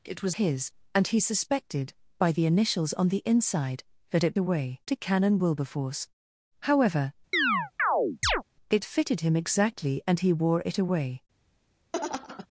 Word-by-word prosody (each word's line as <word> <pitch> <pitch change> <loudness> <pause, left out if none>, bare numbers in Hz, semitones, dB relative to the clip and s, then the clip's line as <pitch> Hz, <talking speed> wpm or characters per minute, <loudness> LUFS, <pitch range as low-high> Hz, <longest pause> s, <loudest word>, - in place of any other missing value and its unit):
It - - -11
was 185 -3 -1
his, 150 -9 -1 0.2
and 195 -1 +4
he 225 - +2
suspected, 210 - -1 0.3
by 180 -3 +4
the 165 +1 +1
initials 170 -2 +2
on 180 0 +2
the 195 +2 -2
inside, 150 - +1 0.3
that 170 -1 +2
it 165 - +1
away 150 -9 -1
to 275 - 0
Canon 195 -2 +2
Wilberforce. 145 -5 -2 0.5
However, 205 - +2 1.6
it 210 -1 +3
fitted 300 - -1
him 165 0 +2
exactly 165 -5 0
and 180 -2 +2
he 185 -1 +4
wore 165 +1 +1
it 185 - -4
away. 155 -10 -1
175 Hz, 135 wpm, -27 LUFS, 150-200 Hz, 1.6 s, and